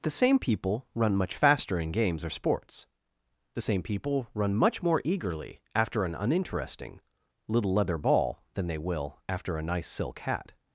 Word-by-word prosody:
The 155 Hz, -, +1 dB
same 255 Hz, -, +7 dB
people 110 Hz, -, -1 dB
run 110 Hz, -3 st, +2 dB
much 95 Hz, -1 st, 0 dB
faster 145 Hz, -11 st, +4 dB
in 80 Hz, -1 st, -3 dB
games 90 Hz, -6 st, 0 dB
or 80 Hz, -, -4 dB
sports. -, -, -2 dB, 0.7 s
The -, -, -2 dB
same 95 Hz, -4 st, +3 dB
people 120 Hz, -, -2 dB
run 100 Hz, -2 st, 0 dB
much 115 Hz, -, +3 dB
more 170 Hz, -2 st, +3 dB
eagerly 95 Hz, -, -3 dB
after 110 Hz, -1 st, +2 dB
an 85 Hz, -2 st, -3 dB
uninteresting; 155 Hz, -, -2 dB, 0.5 s
little 110 Hz, -4 st, +1 dB
leather 95 Hz, -4 st, +2 dB
ball 75 Hz, -, +2 dB
than 95 Hz, -, -2 dB
they 85 Hz, -2 st, -3 dB
will 75 Hz, -3 st, -4 dB
after 90 Hz, -2 st, -3 dB
a 80 Hz, -, -4 dB
nice 85 Hz, +1 st, -3 dB
silk -, -, -2 dB
hat. -, -, -4 dB
100 Hz, 175 wpm, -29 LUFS, 85-120 Hz, 0.7 s, same